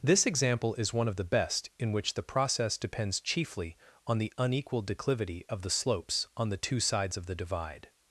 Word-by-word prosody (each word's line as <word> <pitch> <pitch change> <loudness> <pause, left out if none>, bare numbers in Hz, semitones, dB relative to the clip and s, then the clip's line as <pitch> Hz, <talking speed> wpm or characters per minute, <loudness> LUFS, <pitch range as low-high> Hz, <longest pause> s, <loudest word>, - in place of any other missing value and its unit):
This 185 +8 +8
example 120 -6 +3
is 115 -1 -1
one 115 0 +3
of 110 - -2
the 100 - -3
best 85 - +1
in 115 -3 -1
which 105 -1 0
the - - -3
process 130 -4 +2
depends 100 -4 -2
chiefly 90 - -2 0.3
on 115 - +2
the 110 -1 -2
unequal 125 -1 0
declivity 105 -4 -2
of 110 -4 -6
the 95 - -6
slopes - - +2
on 115 -1 -1
the 100 - -3
two 120 +6 -1
sides 100 -2 +2
of 90 -3 -9
the 95 - -5
divide. 85 -3 -6
110 Hz, 200 wpm, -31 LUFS, 95-125 Hz, 0.3 s, This